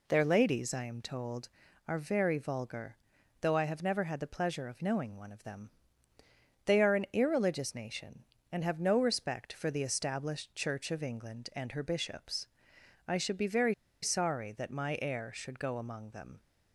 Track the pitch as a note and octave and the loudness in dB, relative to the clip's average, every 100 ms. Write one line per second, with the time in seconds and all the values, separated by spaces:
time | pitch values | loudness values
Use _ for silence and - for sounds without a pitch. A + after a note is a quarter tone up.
0 | _ D#3 D3+ F3+ A#3+ B2 B2 C3 A#2+ A#2 | _ 4 6 6 6 2 -2 -4 -4 -8
1 | - C3 A#2+ A#2+ - _ - _ - D#3+ | -6 -6 -4 -6 -8 _ -20 _ -4 -4
2 | D3+ G#3 F#3 D#3 C#3+ C3 B2+ A#2 A2 - | 0 2 4 2 0 -2 -2 -6 -10 -14
3 | _ _ _ _ E3 D#3 D3+ D#3 F#3 G3 | _ _ _ _ 2 2 2 0 0 0
4 | E3+ D3 C#3+ - F3+ D#3 B2 A#2+ F#3 A3 | 0 -2 -4 0 -2 0 -8 -4 0 0
5 | A#2+ G2+ G2+ G#2 A2 G2+ G#2 _ _ _ | -2 -8 -12 -12 -10 -10 -12 _ _ _
6 | _ _ _ _ _ _ - G#3 G#3 G3+ | _ _ _ _ _ _ 4 6 8 4
7 | G3 G#3 C#4 D4+ F#3+ D3+ C3+ B2+ A2 - | 2 2 4 4 4 2 -4 -6 -8 -10
8 | - - - _ _ F3 E3 D#3+ F3+ A3 | -12 -18 -20 _ _ -2 0 2 4 6
9 | B3+ - - B2 - - D#3+ C#3+ C3 - | 4 2 -2 -6 -8 -4 -2 0 0 0
10 | C#3+ C#3 D3 D3+ - - D#3 C#3 - E3 | 0 -2 -2 -4 -8 -4 -2 -2 -4 -4
11 | C#3+ A#2 A2+ A2+ B2 C#3+ B2 C3+ C#3+ E3+ | -4 -6 -8 -10 -10 -8 -6 -6 -2 -2
12 | - - - - - _ _ - - _ | -2 -8 -6 -8 -8 _ _ -20 -20 _
13 | - F3 - F#3+ G#3 A3+ A#3+ G3+ _ _ | -2 -2 0 0 0 4 2 2 _ _
14 | - - F3 C#3 G#2+ A2 B2 C#3 C#3+ D3+ | -2 2 2 0 -4 -6 -6 -4 -2 -2
15 | C#3+ B2 A2+ - - B2+ C3+ A#2+ A#2 A2 | -2 -4 -6 -10 -12 -6 -4 -2 -6 -8
16 | G#2+ G#2+ B1+ - _ _ _ | -12 -14 -14 -16 _ _ _